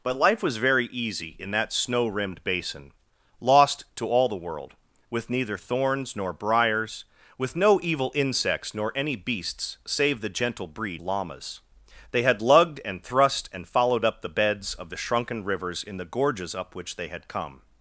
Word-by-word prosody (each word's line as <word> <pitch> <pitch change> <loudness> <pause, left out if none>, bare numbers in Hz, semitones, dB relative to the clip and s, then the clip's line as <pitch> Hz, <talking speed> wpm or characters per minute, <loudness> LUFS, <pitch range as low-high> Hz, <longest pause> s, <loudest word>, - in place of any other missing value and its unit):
But 125 0 -2
life 200 +9 +5
was 120 - -1
very 130 0 +4
easy 100 -9 -5
in 95 - -9
that 110 +1 0
snow 120 -1 +1
rimmed 100 -4 -4
basin, 85 -6 -3 0.5
lost 140 +3 +6
to 115 - -3
all 125 +2 +4
the - - -6
world, 85 -2 -9 0.4
with 115 -1 -4
neither 125 -4 -2
thorns 130 +6 -2
nor 95 -3 -4
briars, 110 +3 +1 0.3
with 130 +2 -4
no 200 +2 +6
evil 155 -7 -1
insects 135 -4 +1
nor 105 +1 -3
any 140 0 -1
beasts 95 -4 -4
save 145 -5 +1
the 110 - -4
gentle 120 -6 -3
breed 90 0 -7
llamas 95 -2 -6 0.5
they 120 - +3
had 125 -5 +4
lugged 145 +5 +7
and 90 -2 -6
thrust 135 +2 +3
and 90 -2 -11
followed 120 +2 +2
up 110 - +1
the - - -7
beds 105 -2 0
of 90 - -13
the - - -10
shrunken 120 -2 -2
rivers 90 -3 -3
in 105 -2 -11
the 90 - -8
gorges 115 - -2
up - - -8
which - - -9
they - - -7
had - - -11
come. - - -7
115 Hz, 180 wpm, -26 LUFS, 100-130 Hz, 0.5 s, lugged